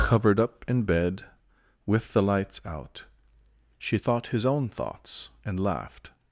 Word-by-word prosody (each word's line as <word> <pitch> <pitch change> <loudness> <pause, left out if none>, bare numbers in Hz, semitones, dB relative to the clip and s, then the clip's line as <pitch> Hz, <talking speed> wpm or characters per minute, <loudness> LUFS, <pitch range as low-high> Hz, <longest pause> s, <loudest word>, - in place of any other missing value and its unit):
Covered 110 -1 +5
up 115 0 -2
in 125 -1 +2
bed, 90 -1 +1 0.6
with 110 +2 +1
the 110 - +6
lights 100 0 +1
out, 75 -6 -10 0.7
she - - 0
thought 120 -1 0
his 120 0 0
own 135 -3 +2
thoughts, - - -4
and 95 -2 -4
laughed. 95 -2 -4
105 Hz, 145 wpm, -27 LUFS, 95-120 Hz, 0.7 s, the